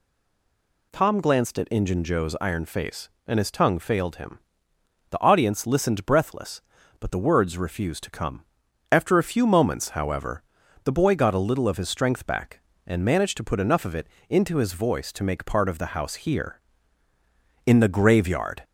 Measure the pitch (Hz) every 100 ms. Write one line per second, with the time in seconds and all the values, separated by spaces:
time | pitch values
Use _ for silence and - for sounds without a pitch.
0 | _ _ _ _ _ _ _ _ _ -
1 | 190 208 160 135 120 - - 113 95 90
2 | 85 85 80 82 98 82 78 101 78 -
3 | - _ - 113 98 - 156 87 - 104
4 | 90 - - - _ _ _ _ _ _
5 | _ - 123 196 107 104 113 135 - 101
6 | - 143 - - - - _ _ _ _
7 | - 92 120 156 92 87 87 - 92 78
8 | - - 78 62 _ _ _ _ _ 160
9 | - 175 - 233 240 180 113 62 - -
10 | 76 71 65 - _ _ _ _ - 135
11 | 190 190 117 95 98 131 117 92 90 -
12 | 127 127 - 55 - - _ _ - 87
13 | 98 175 196 - 117 104 98 165 101 80
14 | - _ _ 170 202 165 104 87 117 76
15 | - - 98 90 - 107 95 80 80 82
16 | 73 - - 120 - - _ _ _ _
17 | _ _ _ _ _ _ - 120 110 90
18 | 104 113 90 76 50 50 -